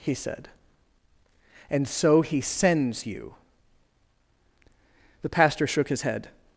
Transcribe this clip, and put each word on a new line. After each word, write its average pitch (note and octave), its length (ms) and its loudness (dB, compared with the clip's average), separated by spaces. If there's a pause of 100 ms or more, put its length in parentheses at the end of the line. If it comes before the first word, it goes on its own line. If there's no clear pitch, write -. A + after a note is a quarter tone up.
he D3 120 -4
said. - 360 -10 (1200)
"And C#3 180 0
so D#3+ 340 6
he D3+ 200 -2
sends C#3+ 640 0
you." E2 300 -12 (1900)
The C#3+ 80 -6
pastor D3+ 380 2
shook - 220 -2
his B2+ 120 -2
head. A2 300 -6 (260)